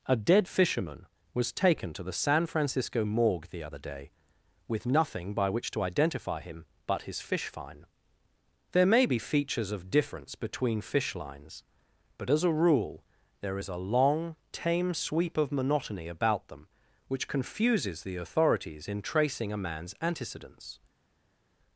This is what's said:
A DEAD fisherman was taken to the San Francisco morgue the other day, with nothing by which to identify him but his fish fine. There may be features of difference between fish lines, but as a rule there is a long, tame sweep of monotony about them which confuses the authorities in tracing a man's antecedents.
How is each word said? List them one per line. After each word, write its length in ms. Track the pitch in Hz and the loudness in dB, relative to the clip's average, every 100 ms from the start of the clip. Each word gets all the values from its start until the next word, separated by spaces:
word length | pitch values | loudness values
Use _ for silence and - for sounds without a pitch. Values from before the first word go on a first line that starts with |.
| - | 0
A 80 | |
DEAD 320 | 123 107 196 185 | 0 6 4 4
fisherman 580 | - 180 - 85 73 101 _ _ | 2 2 2 -4 -8 -14 _ _
was 160 | 120 120 | -2 -2
taken 420 | - 185 165 87 | 2 4 4 -2
to 80 | 76 | -6
the 120 | 90 | -6
San 340 | - - 151 170 | -2 2 2 2
Francisco 580 | 160 147 - - 120 | 0 0 0 -2 -2
morgue 440 | 107 110 113 87 - | 0 4 4 2 -4
the 120 | 87 | -8
other 140 | 76 71 | -8 -8
day, 320 | 76 69 71 _ _ _ _ _ - | -8 -8 -12 _ _ _ _ _ -4
with 200 | 110 120 | -2 2
nothing 480 | 143 156 92 90 | 2 2 -4 -4
by 120 | 104 98 | 0 0
which 220 | 107 - | 0 -2
to 120 | 110 | -2
identify 580 | 92 92 165 - - 80 | 0 2 0 0 -4 -6
him 240 | 85 80 - _ - | -6 -12 -16 _ -4
but 160 | 98 | -4
his 180 | - 92 | -4 -10
fish 280 | - 170 - | -4 -4 -4
fine. 360 | - 71 76 - _ _ _ _ _ _ _ _ | -10 -12 -14 -20 _ _ _ _ _ _ _ _
There 160 | 180 185 | 2 6
may 180 | 233 | 4
be 140 | 254 120 | 4 0
features 520 | - 147 143 - 98 | 2 0 0 -2 -2
of 200 | 101 92 | -4 2
difference 420 | 139 139 160 - | 2 2 -8 -10
between 480 | - 110 - 123 110 | -8 -8 -2 0 0
fish 320 | - 139 - | 0 -2 -2
lines, 500 | 92 73 71 71 - _ _ _ _ _ - | -6 -8 -12 -16 -18 _ _ _ _ _ -8
but 140 | 101 | 0
as 120 | 151 | 2
a 80 | 175 | 2
rule 520 | 156 170 135 85 78 _ _ _ _ | 4 4 4 2 -8 _ _ _ _
there 180 | 101 98 | -4 -4
is 100 | 95 | -4
a 80 | 90 | -4
long, 600 | 95 123 135 156 170 160 _ | 0 4 4 2 -4 -10 _
tame 400 | - 170 170 180 | -4 0 0 0
sweep 420 | 170 - 156 175 - | -2 -2 0 0 0
of 160 | 143 | 0
monotony 560 | 143 131 147 - 98 82 | 2 2 2 0 -6 -6
about 400 | 82 113 104 _ | 0 2 2 _
them 200 | 73 76 _ _ _ _ | -16 -16 _ _ _ _
which 180 | 135 - | -4 0
confuses 760 | 143 - - 233 220 107 80 | -2 -2 2 2 4 0 -4
the 120 | 95 90 | -6 -6
authorities 720 | 87 160 160 110 90 78 - | -2 4 4 4 -2 -8 -4
in 140 | 104 | -4
tracing 500 | - 156 151 - 104 | 0 2 2 0 -4
a 60 | 104 | -2
man's 360 | 90 80 87 - | -2 -4 -8 -4
antecedents. 800 | 165 175 117 - 65 - - - _ _ _ _ _ _ _ _ _ | -4 -2 -6 -8 -14 -16 -18 -18 _ _ _ _ _ _ _ _ _